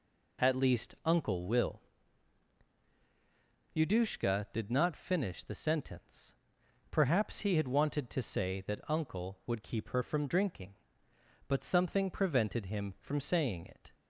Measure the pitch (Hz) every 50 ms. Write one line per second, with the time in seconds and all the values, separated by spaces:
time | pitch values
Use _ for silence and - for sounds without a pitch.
0 | _ _ _ _ _ _ _ - 127 131 127 127 135 131 127 113 - - - _
1 | _ 160 170 170 - - 98 87 87 90 117 123 101 80 - - _ _ _ _
2 | _ _ _ _ _ _ _ _ _ _ _ _ _ _ _ _ _ _ _ _
3 | _ _ _ _ _ _ _ _ _ _ _ _ _ _ _ 156 160 151 202 233
4 | 233 - - - - 98 95 104 104 - - 117 107 104 120 135 165 180 151 -
5 | - - 185 170 123 95 87 - - - 104 - - 151 160 156 - - 87 82
6 | _ _ - - - - _ _ _ _ _ _ _ _ _ _ _ - - 165
7 | 143 123 160 190 214 - - - - 202 185 156 151 131 127 143 156 147 - 147
8 | 131 - - 135 117 - - 120 95 92 95 98 95 - 104 - - - 151 165
9 | 151 - - 90 90 95 98 _ _ - 117 110 - - - 110 - - - 127
10 | 123 - - 147 147 131 - 180 208 190 - - 92 95 98 _ _ _ _ _
11 | _ _ _ _ _ _ _ _ - _ 135 135 - - - 180 185 170 - 202
12 | 196 190 - - 202 180 147 127 107 104 - 120 101 92 107 104 101 98 95 _
13 | - - 143 147 - - 180 170 156 120 95 85 82 - - - _ - - _
14 | _